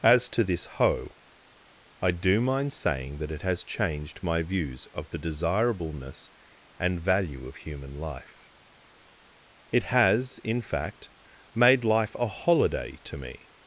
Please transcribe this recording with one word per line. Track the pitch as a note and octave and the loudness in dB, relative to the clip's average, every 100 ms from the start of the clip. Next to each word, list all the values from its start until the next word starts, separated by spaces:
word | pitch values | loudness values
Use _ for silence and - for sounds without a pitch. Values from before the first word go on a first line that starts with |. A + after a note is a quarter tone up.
As | A2+ B2 - | 6 6 4
to | - | 0
this | F#2+ E2+ | 2 0
hoe, | - - A#2 C#2 B1+ - - - - - - - - - | -2 2 2 2 -6 -14 -20 -20 -20 -20 -20 -20 -20 -2
I | F#2 | -2
do | F2+ F#2 G#2 | 2 2 2
mind | B2+ C3+ C#3+ | 2 0 -2
saying | - - C2+ C2 D2 | 0 0 0 -4 -6
that | D2+ | -4
it | D2+ | -2
has | F#2 F2+ | -2 -2
changed | - - G2 D2 D2+ - | -4 -2 -2 -2 -6 -6
my | F2 E2 | -2 0
views | E2 F#2+ D2 B1+ - | 0 -2 -2 -6 -8
of | F2+ D2+ | -8 -6
the | D#2+ | -6
desirableness | E2 D2+ E2 G2 A#2+ G2 E2 D2+ C2 - - - - - - - | -4 -2 0 2 0 0 -4 -6 -8 -10 -14 -18 -20 -20 -20 -4
and | F2+ F2+ | -2 0
value | E2+ F#2+ F2+ C2 | 0 0 0 -6
of | B1+ - | -10 -10
human | D#2+ C#2+ C#2 C#2+ | -8 -8 -8 -6
life. | D#2 C2+ - - - - - - - - - - - - _ - - | -6 -8 -12 -20 -20 -20 -20 -20 -20 -20 -20 -20 -20 -20 _ -20 -2
It | A#2 | -2
has, | - - G2+ A2+ B2+ - | 2 4 4 4 0 -6
in | G#2+ A#2+ | -4 -4
fact, | - C#2 D#2+ - - - - - - | -2 -4 -4 -8 -20 -20 -20 -20 -8
made | A2+ B2 C3 | 4 4 6
life | A2+ A2 A2 - | 4 2 0 -2
a | A#2 | -4
holiday | - - E3 F#2+ C#2 A#1+ - | 0 2 4 4 0 -6 -10
to | - C#2+ | -10 -8
me. | B1+ - - - | -8 -12 -18 -20